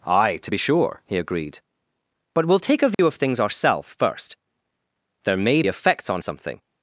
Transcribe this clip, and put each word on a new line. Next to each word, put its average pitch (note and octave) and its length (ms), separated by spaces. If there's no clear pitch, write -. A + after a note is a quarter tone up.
"Aye, F#2+ 340
to - 120
be F#2 80
sure!" - 520
he G2 100
agreed. E2 420
"But E3 120
we'll F3+ 180
take D4 180
a C#4 60
view F#3+ 180
of D3+ 100
things C3 220
ourselves, G#2 600
first. - 380
There F#2+ 120
may A#2+ 280
effects - 440
on E2+ 140
something." - 380